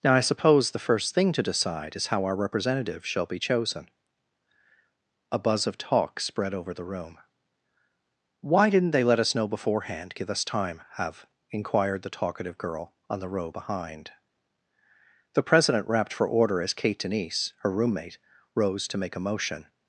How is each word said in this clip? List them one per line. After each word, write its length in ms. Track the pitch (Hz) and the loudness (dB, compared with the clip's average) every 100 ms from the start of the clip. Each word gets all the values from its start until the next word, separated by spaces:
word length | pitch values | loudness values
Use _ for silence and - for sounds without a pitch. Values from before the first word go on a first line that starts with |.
Now 120 | 139 | 6
I 40 | 131 | 4
suppose 520 | 123 - 160 147 117 | 4 4 6 6 4
the 80 | - | -4
first 340 | - 110 - | 0 0 2
thing 180 | - 190 | 2 2
to 100 | 156 | 2
decide 520 | 95 - 95 80 78 | -2 -2 -2 -4 -8
is 120 | - - | -8 -2
how 180 | 104 | 0
our 100 | 95 | 0
representative 680 | 95 101 107 127 135 107 85 | 0 0 0 0 -2 -4 -6
shall 220 | - 98 87 | -6 -4 -4
be 100 | - | -4
chosen." 500 | - 123 113 - - _ _ _ _ _ _ _ _ _ _ _ _ _ _ | 0 0 0 -6 -12 _ _ _ _ _ _ _ _ _ _ _ _ _ _
A 60 | 110 | 0
buzz 300 | 110 107 107 | 2 2 0
of 100 | - | -4
talk 420 | - 123 80 - | 2 2 2 -4
spread 360 | - - 98 | -6 -4 -4
over 180 | 95 87 | -4 -6
the 160 | 87 90 | -10 -8
room. 300 | 95 82 85 _ _ _ _ _ _ _ _ _ _ _ _ | -8 -10 -16 _ _ _ _ _ _ _ _ _ _ _ _
"Why 300 | 143 175 214 | 2 4 6
didn't 200 | 190 180 | 6 4
they 120 | 147 | 4
let 160 | 120 117 | 6 4
us 160 | 110 | 4
know 120 | 120 107 | 0 -2
beforehand 680 | 107 - 104 - 80 90 | -2 0 0 -2 -10 -10
give 140 | - 95 | -8 -6
us 160 | 101 | -4
time 380 | - 110 95 82 - | -4 -2 -4 -6 -14
have?" 340 | - 85 - - _ _ | -6 -6 -8 -20 _ _
inquired 520 | 107 104 107 98 98 | -8 0 0 2 -2
the 60 | 98 | -6
talkative 480 | - 92 - 90 82 | -4 -4 -4 -10 -8
girl 360 | 90 80 85 _ _ | -8 -6 -10 _ _
on 100 | 104 | -8
the 80 | 92 | -4
row 240 | 95 82 | -6 -6
behind. 600 | 87 - 98 82 78 78 - _ _ _ _ _ _ _ _ _ _ _ | -8 -6 -6 -6 -12 -16 -20 _ _ _ _ _ _ _ _ _ _ _
The 100 | - | -2
president 440 | - 165 156 117 - | 4 4 6 0 0
rapped 260 | 113 104 | 0 0
for 140 | - 107 | 0 0
order 340 | 113 110 92 | 4 2 2
as 120 | 87 | -2
Kate 260 | - 113 101 | -2 -2 -2
Denise, 520 | 107 107 82 - - _ | -4 -4 -4 -6 -6 _
her 120 | 101 | -2
roommate, 460 | 95 120 92 85 - _ _ _ | 0 0 -2 -6 -18 _ _ _
rose 320 | - 101 98 - | 0 0 0 -6
to 100 | 101 | -6
make 200 | 92 92 | -6 -4
a 20 | |
motion. 500 | 98 107 - 76 - _ | -4 -4 -4 -8 -14 _